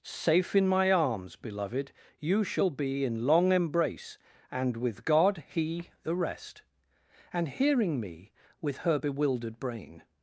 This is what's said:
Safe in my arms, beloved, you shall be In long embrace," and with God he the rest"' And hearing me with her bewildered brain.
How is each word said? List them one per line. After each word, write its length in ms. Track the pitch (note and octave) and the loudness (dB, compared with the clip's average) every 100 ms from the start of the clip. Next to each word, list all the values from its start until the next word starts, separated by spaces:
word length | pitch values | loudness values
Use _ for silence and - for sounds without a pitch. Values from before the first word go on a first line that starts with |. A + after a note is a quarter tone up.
Safe 520 | - - - E3 F#3 | -14 -2 2 2 4
in 120 | G3 F#3+ | 2 4
my 240 | F#3+ F#3+ | 2 4
arms, 440 | F#3 C#3+ G#2+ F#2 | 4 2 0 -6
beloved, 560 | - A2+ G2+ G2+ B2 C3+ _ - _ | -10 -8 -6 -4 -4 -6 _ -20 _
you 260 | D3 G#3 | 0 0
shall 280 | G#3+ - G3 | 0 0 0
be 340 | C#3 C#3 C3+ | 0 -4 0
In 220 | C3 A2+ B2 | -2 0 2
long 240 | E3 F#3 | 4 4
embrace," 680 | F#3 E3+ E3+ D3 E2 - - _ - _ | 2 2 0 -2 -4 -14 -18 _ -20 _
and 240 | C3 C3 | -2 -2
with 300 | A#2 B2 G2+ | 0 -2 -2
God 380 | - D#3 F#3+ F#3 - | 2 4 4 0 -6
he 440 | F3 D#3+ E3+ E3+ _ | -4 -2 -4 -8 _
the 140 | D#3 | -6
rest"' 480 | F3 D3+ E2 - - _ _ _ _ _ _ - | -2 -2 -6 -14 -20 _ _ _ _ _ _ -6
And 140 | F3+ D#3 | -2 -2
hearing 520 | - C#4 C4+ F#3+ C#3 | 0 2 2 2 0
me 320 | G2+ E2 F#2+ _ _ _ | -4 -10 -18 _ _ _
with 180 | D3+ C3+ | -6 0
her 200 | F3 | 0
bewildered 640 | D3+ C#3+ C#3 D3 B2 A#2 A2 | 2 0 0 0 0 -4 -6
brain. 440 | C3 A#2 D2+ E2+ - _ | -6 -6 -10 -16 -20 _